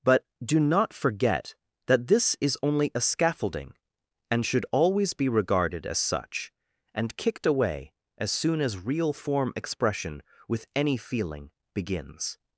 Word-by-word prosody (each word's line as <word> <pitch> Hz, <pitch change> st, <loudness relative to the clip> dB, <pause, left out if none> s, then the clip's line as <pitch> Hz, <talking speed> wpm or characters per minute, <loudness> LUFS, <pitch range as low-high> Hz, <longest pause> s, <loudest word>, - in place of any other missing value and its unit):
But 130 Hz, 0 st, +5 dB, 0.2 s
do 155 Hz, +7 st, +3 dB
not 170 Hz, +9 st, +3 dB
forget 115 Hz, -8 st, 0 dB, 0.3 s
that 125 Hz, -1 st, +4 dB
this 225 Hz, -, +5 dB
is 140 Hz, -3 st, +2 dB
only 145 Hz, 0 st, +2 dB
a 120 Hz, -, -1 dB
scaffolding, 115 Hz, -, +1 dB, 0.6 s
and 120 Hz, 0 st, +2 dB
should 125 Hz, +2 st, +1 dB
always 185 Hz, +6 st, +3 dB
be 135 Hz, -2 st, 0 dB
regarded 90 Hz, -7 st, +1 dB
as -, -, -1 dB
such -, -, -2 dB, 0.4 s
and 115 Hz, +1 st, -4 dB
kicked 230 Hz, -, -2 dB
away 75 Hz, -, +1 dB, 0.2 s
as 105 Hz, 0 st, -2 dB
soon 160 Hz, -1 st, +1 dB
as 125 Hz, -9 st, -1 dB
real 145 Hz, -, -1 dB
form 140 Hz, -3 st, -1 dB
expression 95 Hz, -, -2 dB, 0.3 s
with 115 Hz, -1 st, -4 dB
any 140 Hz, -1 st, +2 dB
feeling 80 Hz, -, -6 dB, 0.2 s
begins. -, -, -5 dB
130 Hz, 145 wpm, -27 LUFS, 105-150 Hz, 0.6 s, But